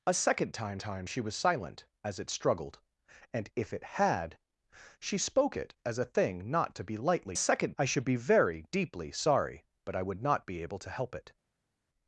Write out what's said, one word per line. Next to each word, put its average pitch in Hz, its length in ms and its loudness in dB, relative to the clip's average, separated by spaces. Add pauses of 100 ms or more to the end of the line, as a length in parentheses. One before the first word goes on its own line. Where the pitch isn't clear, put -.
A 180 80 6
second 175 400 2
time 101 260 -4
time 95 260 -6
she 120 160 -2
was 107 160 -4
silent, 143 480 0 (180)
as 104 160 -4
it 90 100 -6
struggled. 85 520 -2 (500)
"And 117 240 -4
if 117 160 -2
it - 240 -10
had" 107 420 2 (640)
she - 180 -4
spoke - 380 2
it - 180 -6 (120)
as 117 120 -2
a 123 140 -2
thing 104 400 0
not - 240 0
to 107 80 -8
be 107 140 -6
lightly 123 400 0
second - 400 2
"I 143 80 2
should 131 180 0
be 127 140 2
very 117 560 4
deeply 87 400 -4
sorry, 90 500 2 (220)
but 95 100 -6
I 95 80 0
would 95 180 -4
not 139 260 0
be 85 160 -4
able 90 160 -6
to 95 120 -12
help 127 240 -6
it." - 160 -12 (760)